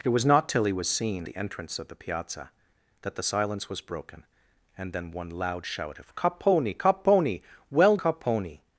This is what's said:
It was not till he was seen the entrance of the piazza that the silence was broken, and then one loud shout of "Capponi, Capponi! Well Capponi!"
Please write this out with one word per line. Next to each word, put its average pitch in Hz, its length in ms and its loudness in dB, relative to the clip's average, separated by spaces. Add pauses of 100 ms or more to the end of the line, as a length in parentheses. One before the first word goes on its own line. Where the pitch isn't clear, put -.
It 131 60 2
was 120 160 2
not 147 240 4
till 113 160 0
he 101 80 0
was 92 160 -4
seen 95 380 -4
the - 120 -12
entrance 92 420 -8
of 80 100 -12
the - 60 -16
piazza 82 560 -8 (520)
that - 120 -8
the 98 80 -6
silence 104 460 -2
was 98 120 -10
broken, 78 440 -12 (520)
and 95 160 -8
then 87 180 -8
one 85 200 -10
loud 90 340 -4
shout 76 340 -8
of - 160 -20
"Capponi, 175 600 2
Capponi! 185 680 2 (280)
Well 190 260 6
Capponi!" 110 640 -2 (180)